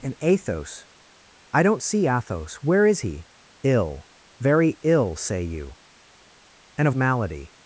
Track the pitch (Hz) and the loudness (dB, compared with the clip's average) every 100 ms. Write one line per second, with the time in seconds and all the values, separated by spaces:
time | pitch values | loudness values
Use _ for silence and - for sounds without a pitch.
0 | 139 123 156 190 - 82 71 - - _ | -8 -2 0 2 0 -6 -8 -16 -20 _
1 | _ _ _ _ - 139 185 131 - 208 | _ _ _ _ -2 2 2 0 -2 0
2 | 165 123 - 87 78 - 139 190 208 202 | 0 0 -2 -8 -8 -6 0 4 4 2
3 | 98 73 - _ - _ 135 123 82 71 | -4 -8 -14 _ -20 _ 0 2 0 -6
4 | - _ _ _ 131 156 160 - 156 160 | -16 _ _ _ 2 4 2 0 2 2
5 | 104 80 - 95 87 82 69 67 _ _ | 2 -4 -4 -4 -4 -6 -10 -16 _ _
6 | _ _ _ - _ _ _ - 151 131 | _ _ _ -20 _ _ _ 0 0 2
7 | 131 127 98 73 69 _ | 0 0 -2 -6 -14 _